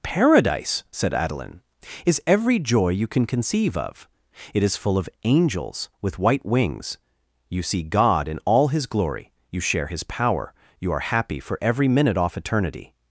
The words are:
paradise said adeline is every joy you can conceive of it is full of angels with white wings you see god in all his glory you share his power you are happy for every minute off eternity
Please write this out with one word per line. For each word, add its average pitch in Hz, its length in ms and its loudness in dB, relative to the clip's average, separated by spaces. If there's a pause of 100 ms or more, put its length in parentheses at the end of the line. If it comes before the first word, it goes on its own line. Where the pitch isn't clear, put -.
paradise 165 880 2
said - 220 -2
adeline 73 480 -4 (440)
is 165 220 2
every 226 320 4
joy 113 300 2
you 98 180 0
can 123 180 0
conceive 127 520 0
of 52 300 -8 (460)
it 98 100 4
is 101 140 2
full 95 200 0
of 90 120 -2 (140)
angels 113 640 2 (120)
with 95 180 -4
white 113 260 0
wings 98 520 -2 (520)
you 90 140 -4
see 87 200 -4
god 85 440 2
in 78 180 -6
all 131 240 4
his 143 160 -2
glory 78 460 -4 (200)
you 90 80 -6
share 80 280 -2
his 82 160 -8
power 95 500 -2 (260)
you 90 120 -2
are 73 80 -2
happy 113 400 -4
for - 220 -6
every 120 260 0
minute 131 300 2
off 87 200 -2
eternity - 560 -4 (160)